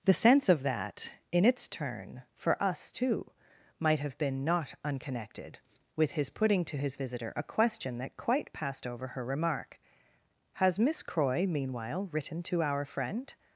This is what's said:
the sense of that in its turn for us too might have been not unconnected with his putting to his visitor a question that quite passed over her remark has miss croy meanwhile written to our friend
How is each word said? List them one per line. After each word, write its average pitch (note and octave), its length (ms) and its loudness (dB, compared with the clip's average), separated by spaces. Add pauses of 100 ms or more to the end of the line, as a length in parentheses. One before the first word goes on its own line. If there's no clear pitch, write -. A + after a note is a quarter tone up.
the F#3+ 100 8
sense C4+ 340 6
of D3+ 140 6
that A2+ 540 -4 (140)
in F3 140 4
its B3+ 220 4
turn B2 560 -8 (100)
for - 280 0
us F#3+ 300 -2
too B3 380 -2 (500)
might D#3 200 2
have C#3+ 180 -4
been C3+ 260 -2
not D#3+ 300 0 (100)
unconnected B2+ 760 -6 (360)
with D#3 180 2
his D3 180 -2
putting G#3 340 2
to - 120 -4
his C#3 180 -2
visitor B2 400 -4
a B2 80 -2
question C#3+ 560 -2
that - 180 -8
quite - 340 -2
passed - 360 -6
over B2 200 -6
her B2 160 -6
remark C#3+ 560 -4 (760)
has F#3 260 2
miss C4+ 240 2
croy C#3+ 420 0
meanwhile C3+ 680 -2
written D#3 320 -4
to E3+ 200 0
our C#3+ 200 0
friend C#3+ 500 -4 (220)